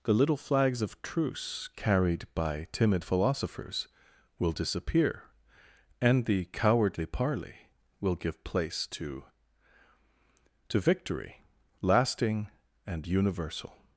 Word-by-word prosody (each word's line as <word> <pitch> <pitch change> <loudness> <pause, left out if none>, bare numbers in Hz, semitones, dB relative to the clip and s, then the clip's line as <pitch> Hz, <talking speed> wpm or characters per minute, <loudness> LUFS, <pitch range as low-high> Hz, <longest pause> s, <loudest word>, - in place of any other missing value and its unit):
The 110 - +4
little 140 +7 +4
flags 135 -3 +2
of 105 - -4
truce - - -3
carried 95 -5 +2
by 80 -1 -2
timid 100 -7 +3
philosophers 95 +12 -1 0.5
will 85 -2 +1
disappear, - - 0 0.8
and 125 0 +5
the 100 -5 +1
cowardly 105 -2 +2
parley - - -3 0.4
will 95 -3 +1
give 85 -1 -6
place - - -2
to 70 -2 -8 1.4
to - - +2
victory - - -1 0.4
lasting 110 -4 +3 0.4
and 80 -1 -6
universal. 90 -4 -1
100 Hz, 105 wpm, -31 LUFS, 85-125 Hz, 1.4 s, and